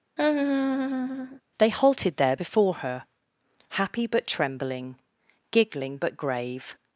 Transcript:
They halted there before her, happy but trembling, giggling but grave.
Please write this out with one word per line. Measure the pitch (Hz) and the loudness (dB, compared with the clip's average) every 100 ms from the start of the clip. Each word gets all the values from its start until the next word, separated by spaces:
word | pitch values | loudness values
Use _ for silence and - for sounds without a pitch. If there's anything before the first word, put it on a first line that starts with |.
| _ - 302 294 285 277 269 269 269 262 254 262 262 269 _ - | _ 0 2 2 2 2 0 0 -2 -2 -4 -6 -10 -14 _ 2
They | 220 | 2
halted | - 269 269 185 - | 6 4 4 -2 2
there | 131 | 0
before | 135 175 220 196 170 | 2 0 2 2 2
her, | 131 127 - _ _ _ _ _ _ | -6 -6 -12 _ _ _ _ _ _
happy | - 196 - 233 | -2 -2 -2 0
but | 233 - | -2 -2
trembling, | - 139 131 135 127 127 127 _ _ _ _ _ | -2 -2 -2 -6 -6 -8 -14 _ _ _ _ _
giggling | 226 220 147 135 139 | 2 2 -2 -6 -4
but | 170 147 | -4 -2
grave. | 143 123 123 127 - - _ | -4 -2 -4 -8 -12 -20 _